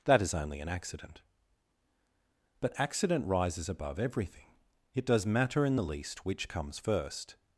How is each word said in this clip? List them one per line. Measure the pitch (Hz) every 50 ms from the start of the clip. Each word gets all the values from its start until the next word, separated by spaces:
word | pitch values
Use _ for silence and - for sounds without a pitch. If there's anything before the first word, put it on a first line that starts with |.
| _
"That | - 135 113
is | 98 85 -
only | 82 73 73 73 71
an | 73 82
accident." | 90 90 - - - - - - - - _ _ _ _ _ _ _ _ _ _ _ _ _ _ _ _ _ _ _ _ _ _ _ _ _ _ _ _
"But | - 120 - -
accident | 135 - - - - 180 175 147 -
rises | 95 95 90 90 90 82 90 78 98
above | 90 - - 71 69 82
everything. | 117 131 - - 98 - - - - - - _ _ _ _ _ _ _ _
It | 131 127
does | - 120 110 95
matter | 107 107 117 131 127 - 147 143
in | 139
the | 135 127
least | 95 78 76 73 71 - - - -
which | 92 98 - - -
comes | - 95 76 73 71 -
first. | - 113 107 90 71 69 - - - - - _ _ _ _